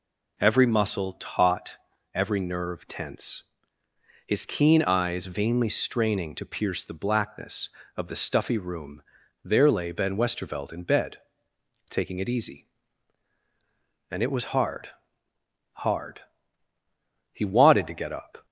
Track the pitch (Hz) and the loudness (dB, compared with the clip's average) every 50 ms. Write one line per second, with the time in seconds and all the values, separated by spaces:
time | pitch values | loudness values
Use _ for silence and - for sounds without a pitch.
0 | _ _ _ _ _ _ _ _ - 107 107 127 127 120 110 107 104 - - 101 | _ _ _ _ _ _ _ _ 2 4 6 6 6 6 4 2 2 0 -2 -4
1 | 95 95 92 _ - - - - 92 90 90 90 - - - _ _ _ _ _ | -4 -4 -6 _ -14 -6 2 2 4 4 4 0 -6 -16 -18 _ _ _ _ _
2 | _ _ _ 95 98 101 107 98 92 87 90 90 87 87 87 82 - - - - | _ _ _ -4 -2 0 0 -2 -2 -2 -4 -4 -4 -6 -6 -10 -12 -14 -10 -8
3 | 80 71 - - - - - - _ _ _ _ _ _ _ _ _ _ _ _ | -8 -8 -8 -8 -8 -8 -8 -8 _ _ _ _ _ _ _ _ _ _ _ _
4 | _ _ _ _ _ - 104 - - - - - 147 151 160 156 - 92 92 92 | _ _ _ _ _ -4 -2 -2 -2 -6 0 2 4 6 6 6 4 4 2 2
5 | 90 87 87 90 92 95 90 104 104 113 120 123 120 107 - - - - - 120 | 0 0 -2 -4 -4 -4 -2 0 0 2 2 2 2 0 0 -2 -2 -2 0 0
6 | 113 110 107 98 85 78 71 - 95 - - - 110 101 90 - - - 87 76 | 0 2 0 0 -2 -6 -8 -10 -10 -10 -4 -4 -2 -2 -2 -2 -4 -6 -6 -6
7 | 98 101 107 107 104 - - - - - - - - - _ - - - _ - | -2 0 0 0 0 -2 -8 -16 -10 -2 -2 -2 -2 -2 _ -20 -20 -12 _ -8
8 | 90 87 80 - - - - 113 - - 120 107 90 90 87 82 76 71 73 71 | -6 -4 -2 -2 0 2 2 0 0 0 -2 -2 -2 -4 -6 -6 -8 -10 -14 -18
9 | _ _ _ _ _ _ _ _ _ 90 104 117 143 151 117 92 87 87 85 95 | _ _ _ _ _ _ _ _ _ 0 2 4 4 4 4 2 -2 -4 -2 -2
10 | 98 98 98 101 120 120 - - 95 85 - 76 69 - 82 90 87 - 139 135 | -2 0 2 0 0 0 0 -4 -4 -6 -6 -6 -6 -6 -10 -10 -2 0 0 0
11 | 80 69 - - _ _ _ _ _ _ _ _ _ _ _ _ _ _ - 123 | 0 -2 -10 -18 _ _ _ _ _ _ _ _ _ _ _ _ _ _ -4 -4
12 | 120 - 92 92 98 113 123 120 - - 69 - _ _ _ _ _ _ _ _ | -2 -2 -4 -6 -4 -2 -2 -2 -4 -6 -8 -14 _ _ _ _ _ _ _ _
13 | _ _ _ _ _ _ _ _ _ _ _ _ _ _ _ _ _ _ _ _ | _ _ _ _ _ _ _ _ _ _ _ _ _ _ _ _ _ _ _ _
14 | _ _ 90 92 110 - 139 123 117 - - 135 117 78 69 - - - - _ | _ _ -4 -2 -2 0 -2 -4 -4 0 0 0 0 0 -2 -10 -14 -16 -20 _
15 | _ _ _ _ _ _ _ _ _ _ _ _ _ _ _ - - 117 101 80 | _ _ _ _ _ _ _ _ _ _ _ _ _ _ _ -4 -2 -2 0 -2
16 | 73 - - - - _ _ _ _ _ _ _ _ _ _ _ _ _ _ _ | -4 -12 -16 -18 -20 _ _ _ _ _ _ _ _ _ _ _ _ _ _ _
17 | _ _ _ _ _ _ _ - 107 98 95 117 135 160 139 104 85 82 85 82 | _ _ _ _ _ _ _ -4 -4 0 4 6 8 8 8 6 2 -2 -8 -8
18 | 85 76 76 69 - - - - _ _ | -8 -8 -8 -10 -10 -14 -20 -20 _ _